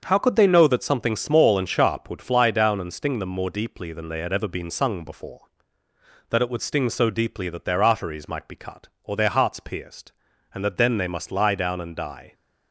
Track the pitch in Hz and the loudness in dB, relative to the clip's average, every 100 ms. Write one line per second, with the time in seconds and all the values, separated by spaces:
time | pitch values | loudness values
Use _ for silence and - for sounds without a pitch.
0 | - 202 254 208 202 175 156 127 - 131 | 0 2 4 4 6 8 6 4 0 0
1 | 117 107 - 156 131 98 92 - 120 71 | 0 -4 2 6 6 4 0 2 2 0
2 | - - - 123 120 107 107 101 87 - | -8 -12 0 2 4 4 2 2 -4 -6
3 | 143 123 92 92 92 101 113 - 85 80 | -4 -4 -4 -2 -2 -4 -6 -8 -10 -8
4 | 82 80 85 95 101 90 85 - 131 95 | -6 -6 -2 -2 -2 -6 -6 -2 -2 -2
5 | 78 - 76 - _ _ _ _ _ _ | -8 -12 -14 -16 _ _ _ _ _ _
6 | _ _ _ 117 120 123 - 147 123 - | _ _ _ 0 0 -4 -2 -2 -2 0
7 | 117 104 117 - 90 82 - 90 110 110 | 0 0 -4 -4 -6 -6 -2 2 4 2
8 | 87 78 - 80 - 85 - 80 - _ | -2 -8 -8 -10 -10 -16 -16 -16 -20 _
9 | - 101 107 120 117 - - 87 69 - | -8 -2 0 2 0 -2 -10 -10 -10 -20
10 | - _ _ _ _ 98 104 92 120 110 | -20 _ _ _ _ -4 -4 0 0 2
11 | 90 87 - 98 104 95 90 90 85 82 | -2 -4 -6 0 0 0 -2 -4 -6 -8
12 | 78 69 78 _ _ _ _ | -10 -10 -18 _ _ _ _